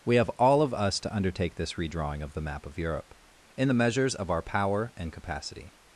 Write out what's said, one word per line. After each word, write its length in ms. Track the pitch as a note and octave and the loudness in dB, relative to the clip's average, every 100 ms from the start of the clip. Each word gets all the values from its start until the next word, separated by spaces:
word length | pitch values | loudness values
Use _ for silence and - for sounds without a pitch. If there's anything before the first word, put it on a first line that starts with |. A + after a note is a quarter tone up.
We 120 | - | 4
have 140 | A#2+ A#2 - | 4 4 4
all 220 | B2+ C#3 | 6 6
of 120 | D3 | 4
us 260 | A#2 G2+ - | 2 0 0
to 140 | - | -2
undertake 400 | G#2+ F#2+ F2+ F2 | 0 0 0 -4
this 180 | - E2 | -2 -6
redrawing 500 | - D#2+ E2 D2+ D2 | -4 -4 -2 -4 -4
of 100 | D2 | -6
the 80 | D2+ | -6
map 240 | D2+ D2 | -6 -8
of 120 | D2+ C#2+ | -10 -6
Europe, 360 | E2 D2 - - - - - | -4 -4 -8 -20 -20 -20 -16
in 120 | - C3+ | -2 2
the 60 | |
measures 420 | A#2+ A#2 A#2+ C3 | 4 4 4 0
of 140 | B2 F2+ | -2 -2
our 120 | E2+ | -2
power 520 | - G2+ G2 G2+ A#2 - | 0 0 0 0 -4 -6
and 160 | E2 | -10
capacity. 600 | - - D2 - - F2+ - _ | -8 -10 -10 -10 -14 -18 -20 _